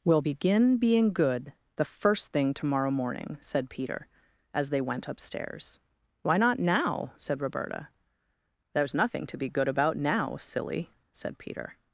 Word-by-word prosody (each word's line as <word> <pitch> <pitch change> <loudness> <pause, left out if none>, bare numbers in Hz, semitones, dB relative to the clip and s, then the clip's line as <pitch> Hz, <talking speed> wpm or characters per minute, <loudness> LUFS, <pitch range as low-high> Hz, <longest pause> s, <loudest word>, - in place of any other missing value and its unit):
"We'll 165 -5 +6
begin 200 - +4
being 230 -2 +5
good 140 -6 +1 0.2
the 155 - +2
first 205 +7 +1
thing 140 -2 +2
tomorrow 135 -2 0
morning," 130 +2 -3
said 130 -1 -2
Peter, 130 0 -6 0.5
as 145 -1 0
they 140 -2 +1
went 130 -1 -3
upstairs. - - -8 0.4
"Why 160 +3 +4
not 240 +3 +5
NOW?" 175 0 +1
said - - -4
Roberta. - - -5 0.8
"There's 145 -2 +1
nothing 240 - +1
to - - -9
be 135 -2 -4
good 135 -1 +1
ABOUT 140 +4 +2
now, 145 +1 0
silly," - - -5 0.2
said - - -8
Peter. - - -10
145 Hz, 150 wpm, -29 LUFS, 135-190 Hz, 0.8 s, We'll